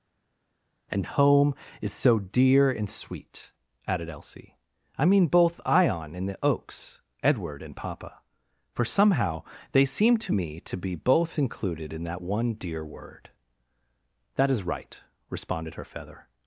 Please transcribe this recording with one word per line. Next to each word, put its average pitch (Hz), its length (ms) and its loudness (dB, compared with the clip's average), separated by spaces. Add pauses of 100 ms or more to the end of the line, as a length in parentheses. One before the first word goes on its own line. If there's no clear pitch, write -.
(920)
"And 98 140 -2
home 143 480 4 (280)
is 104 120 -2
so 117 260 4
dear 131 520 4
and 107 180 -4
sweet," - 640 -8 (360)
added 85 220 -2
Elsie. - 480 -14 (400)
"I 147 80 2
mean 190 220 4
both 170 380 4
Ion 98 500 0
and 92 120 -2
the 95 140 -4
Oaks, - 600 -4 (240)
Edward 90 360 -2
and 78 140 -10
papa; - 460 -10 (520)
for 120 120 0
somehow 120 580 2 (300)
they 135 120 6
seem 226 340 2
to 202 140 -2
me 85 300 -2
to - 160 -6
be 90 180 -2
both 147 440 0
included 82 560 -2
in 82 100 -6
that 85 160 -6
one 107 360 -2
dear 80 300 -6
word." 73 460 -16 (1040)
"That 135 160 2
is 104 140 0
right," 78 340 -6 (300)
responded 82 460 -4
her - 100 -10
feather. - 420 -14 (200)